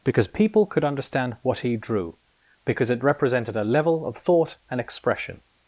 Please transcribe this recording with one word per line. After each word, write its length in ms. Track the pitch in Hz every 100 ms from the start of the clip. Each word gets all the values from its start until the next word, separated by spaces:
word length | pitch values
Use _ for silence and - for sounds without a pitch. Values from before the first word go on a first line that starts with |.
Because 240 | - 123 107
people 380 | - 214 214
could 180 | 202 -
understand 520 | 147 139 - 135 127 113
what 160 | 131 117
he 180 | 127 113
drew, 400 | 110 110 85 - _ _ _ _
because 240 | - - 120
it 140 | 120
represented 520 | 135 143 135 123 113
a 80 | 110
level 440 | 104 143 156 165 151
of 100 | 120
thought 400 | - 175 156 - _
and 80 | 127
expression. 640 | 117 - 123 101 - - _ _